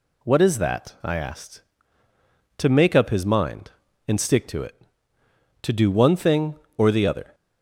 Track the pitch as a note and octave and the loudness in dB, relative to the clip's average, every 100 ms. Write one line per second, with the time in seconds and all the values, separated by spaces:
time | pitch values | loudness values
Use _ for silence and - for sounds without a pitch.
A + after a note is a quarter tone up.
0 | _ _ - C#3+ F#3+ C3 C#2+ B1 - _ | _ _ 0 2 2 0 -4 -6 -10 _
1 | E2 E2+ C2+ - - - _ _ _ _ | -8 -6 -6 -12 -20 -20 _ _ _ _
2 | _ _ _ _ _ - C#3+ C3 F3 C#3+ | _ _ _ _ _ -4 0 2 4 2
3 | A#2 G2+ F#2+ G#2+ D2 A1 - _ _ _ | 0 -4 0 -2 -2 -8 -20 _ _ _
4 | - G#2 - B2 - D#2 B1+ _ _ _ | -6 -4 0 -2 -2 -10 -10 _ _ _
5 | _ _ _ _ _ _ - A2 G#2+ G2 | _ _ _ _ _ _ -6 0 2 4
6 | C3 F3+ E3+ D3+ D#3 D3 _ - G#2+ A2 | 4 4 0 0 -4 -10 _ 0 2 2
7 | G2 C#2+ - _ _ _ | -2 -4 -12 _ _ _